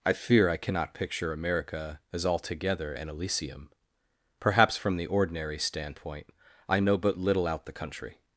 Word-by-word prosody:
I - - +5
fear 110 -7 +5
I 85 - 0
cannot - - -3
picture 85 -2 -3
America 80 -2 -4
as 85 0 -3
altogether 90 -1 -2
an 80 0 -8
Elysium 85 +6 -4 0.7
perhaps, - - +6
from 95 -3 -1
the 85 -1 -4
ordinary 85 -5 -1
standpoint 75 0 -5 0.4
I 95 0 +3
know 100 0 +4
but 100 -1 +1
little 95 -1 +2
out 80 -2 -4
the - - -12
country. - - -10
85 Hz, 160 wpm, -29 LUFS, 80-95 Hz, 0.7 s, perhaps